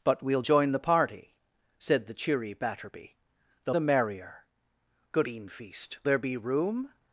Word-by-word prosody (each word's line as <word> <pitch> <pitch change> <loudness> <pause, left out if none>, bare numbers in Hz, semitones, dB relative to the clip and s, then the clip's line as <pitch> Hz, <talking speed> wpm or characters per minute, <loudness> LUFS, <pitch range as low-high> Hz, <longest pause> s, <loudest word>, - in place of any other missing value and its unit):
"But 130 0 +2
we'll 135 0 +1
join 145 +2 +4
the 135 - 0
party," 165 -1 +1 0.4
said - - +2
the 115 - -11
cheery 120 -10 -2
Batterby. - - -8 0.5
"The - - 0
the 170 - +3
merrier 125 - 0 0.7
good 155 -3 +2
bean 115 -7 -9
feast! - - -3
There 140 -1 +3
be 130 -2 -4
room?" 180 - -2
135 Hz, 150 wpm, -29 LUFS, 120-155 Hz, 0.7 s, join